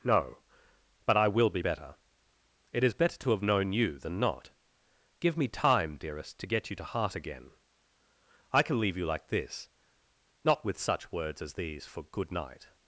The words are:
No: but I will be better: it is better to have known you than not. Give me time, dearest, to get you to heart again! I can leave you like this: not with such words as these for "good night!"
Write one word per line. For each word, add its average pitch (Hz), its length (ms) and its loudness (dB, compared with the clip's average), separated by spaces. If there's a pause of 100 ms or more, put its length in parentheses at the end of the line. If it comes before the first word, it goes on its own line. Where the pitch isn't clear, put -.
No: 82 360 2 (640)
but 107 120 4
I 107 100 6
will 107 220 4
be 90 120 0
better: 76 380 -4 (760)
it 120 120 2
is 117 100 2
better - 240 0
to - 140 -2
have 101 120 2
known 98 300 2
you 98 260 0
than 82 220 -6
not. 95 300 -2 (680)
Give 165 180 0
me 139 100 0
time, 95 480 2
dearest, 76 440 -10
to - 60 -8
get 110 240 -2
you 98 60 -8
to - 80 -12
heart 107 320 -4
again! 71 360 -10 (1000)
I 139 100 6
can 143 180 0
leave 95 180 0
you 87 80 -2
like 78 220 -2
this: - 400 -4 (760)
not 156 200 2
with 101 140 -4
such - 340 -4
words 78 300 -4
as 76 120 -10
these 78 340 -8
for - 180 -12
"good 92 280 -6
night!" 73 380 -8 (180)